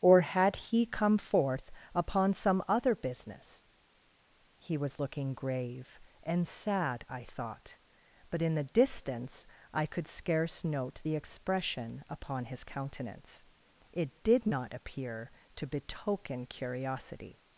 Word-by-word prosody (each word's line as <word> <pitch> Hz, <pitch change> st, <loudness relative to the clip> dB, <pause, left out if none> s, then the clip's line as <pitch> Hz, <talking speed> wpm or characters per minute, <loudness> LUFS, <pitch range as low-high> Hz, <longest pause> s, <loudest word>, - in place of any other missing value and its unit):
Or 180 Hz, 0 st, +12 dB
had 185 Hz, +2 st, +4 dB
he 235 Hz, 0 st, +3 dB
come 215 Hz, -2 st, +4 dB
forth 135 Hz, -9 st, +2 dB, 0.2 s
upon 190 Hz, +3 st, +3 dB
some 190 Hz, -1 st, +3 dB
other 235 Hz, +4 st, +5 dB
business? 130 Hz, -8 st, -4 dB, 0.9 s
He 160 Hz, -, -3 dB
was 145 Hz, -1 st, -3 dB
looking 140 Hz, -1 st, -2 dB
grave, 130 Hz, -1 st, -5 dB, 0.2 s
and 170 Hz, +1 st, +1 dB
sad, 170 Hz, -, -1 dB
I 125 Hz, -1 st, -7 dB
thought; -, -, -9 dB, 0.5 s
but 170 Hz, -, -2 dB
in 165 Hz, -1 st, +3 dB
the 150 Hz, -, +1 dB
distance 135 Hz, -, +2 dB, 0.3 s
I 155 Hz, 0 st, +2 dB
could 155 Hz, +1 st, -5 dB
scarce 165 Hz, -2 st, 0 dB
note 140 Hz, -6 st, -2 dB
the 155 Hz, +1 st, 0 dB
expression 145 Hz, -6 st, -2 dB
upon 130 Hz, -3 st, -5 dB
his 125 Hz, 0 st, -4 dB
countenance. 140 Hz, 0 st, -7 dB, 0.5 s
It 165 Hz, -5 st, -3 dB
did 230 Hz, 0 st, +6 dB
not 125 Hz, -, 0 dB
appear 125 Hz, -2 st, -7 dB, 0.3 s
to 155 Hz, -, -4 dB
betoken 140 Hz, -, -4 dB
curiosity. 130 Hz, +1 st, -5 dB
150 Hz, 125 wpm, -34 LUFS, 130-185 Hz, 0.9 s, Or